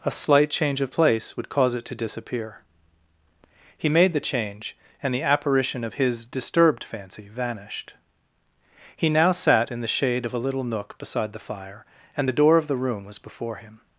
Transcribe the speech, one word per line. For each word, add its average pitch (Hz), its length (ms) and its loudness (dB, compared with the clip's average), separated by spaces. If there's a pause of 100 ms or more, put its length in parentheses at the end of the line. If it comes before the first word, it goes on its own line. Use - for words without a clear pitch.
A 139 80 0
slight 147 380 4
change 143 320 -2
of 135 120 -4
place 127 460 2
would 113 140 -8
cause 127 240 2
it 120 120 -6
to 123 100 -10
disappear. 113 640 -6 (1120)
He - 140 -2
made 165 240 4
the 151 80 0
change, 107 560 -6 (240)
and 131 120 -2
the 131 100 -2
apparition 139 600 2
of 113 120 -6
his 120 300 0
disturbed 139 580 0
fancy 101 460 -12
vanished. 110 680 -8 (1000)
He 160 140 0
now 160 220 4
sat 123 400 2
in 120 100 -6
the 117 60 -4
shade 123 400 -2
of 117 80 -6
a 120 40 -2
little 131 240 -4
nook 113 360 -6
beside 107 340 -4
the 104 60 -14
fire, 98 460 -14 (300)
and 135 140 0
the 127 60 0
door 151 240 6
of 151 100 2
the 143 100 -2
room 123 280 -4
was 101 140 -12
before 113 380 -10
him. 110 240 -20 (180)